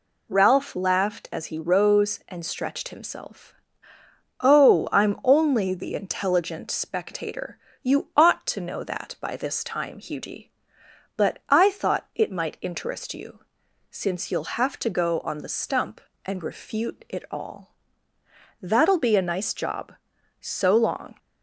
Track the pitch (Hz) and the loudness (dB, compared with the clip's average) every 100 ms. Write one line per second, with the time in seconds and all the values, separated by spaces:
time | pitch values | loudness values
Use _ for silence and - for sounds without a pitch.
0 | _ _ _ 190 202 269 - 185 185 185 | _ _ _ 4 6 4 2 -4 0 2
1 | 202 214 - 160 - 160 160 185 208 208 | 0 -4 -10 -8 -6 -8 0 2 4 4
2 | 208 - - 175 165 - 175 - - 196 | 2 -4 -12 -12 -10 -6 -6 -8 -12 -12
3 | - - - - - _ _ _ - - | -12 -12 -14 -18 -20 _ _ _ -20 -20
4 | _ _ _ _ 262 294 269 175 131 196 | _ _ _ _ 6 8 8 6 4 2
5 | 208 208 - 294 311 254 190 180 - 151 | 2 0 4 4 4 2 0 -4 -4 -6
6 | 196 - 190 180 160 165 - - - 180 | -8 -6 0 0 0 -10 -8 -8 -6 -8
7 | - - - - - - _ _ 254 277 | -8 -10 -8 -8 -10 -12 _ _ 0 0
8 | - - 339 339 - - 175 - - - | 2 6 6 4 -4 -6 -6 -8 -6 -8
9 | - - - - 143 - - 160 131 - | -10 -10 -8 -6 -6 -6 -8 -6 -8 -10
10 | - 139 - - - _ _ _ - - | -10 -10 -10 -14 -18 _ _ _ -20 -20
11 | _ - 202 - _ 294 392 - 185 147 | _ 0 0 0 _ 4 4 2 -2 -2
12 | _ - 208 185 160 - 180 170 - - | _ -2 -2 0 -6 -4 -6 -6 -6 -8
13 | - - - 208 _ _ _ _ _ - | -10 -12 -12 -16 _ _ _ _ _ -6
14 | 196 180 - 170 160 - 269 - 226 180 | -4 -4 -4 -4 -4 -2 -2 -2 -4 -2
15 | 170 170 156 151 151 - - 262 180 - | 0 -2 -4 -8 -8 -10 -4 -4 -4 -10
16 | _ _ - 190 160 - - 214 226 - | _ _ -8 -6 -6 -10 -8 -4 -4 -8
17 | - 185 - - - - 190 _ _ _ | -10 -10 -8 -8 -8 -14 -20 _ _ _
18 | _ _ _ _ _ _ 175 220 320 381 | _ _ _ _ _ _ 0 4 4 4
19 | 233 208 175 175 - - 160 - - - | 4 2 2 -4 -6 -6 -6 -6 -10 -20
20 | _ _ _ _ - - 185 220 208 - | _ _ _ _ -12 0 2 4 2 -2
21 | - - _ _ | -10 -18 _ _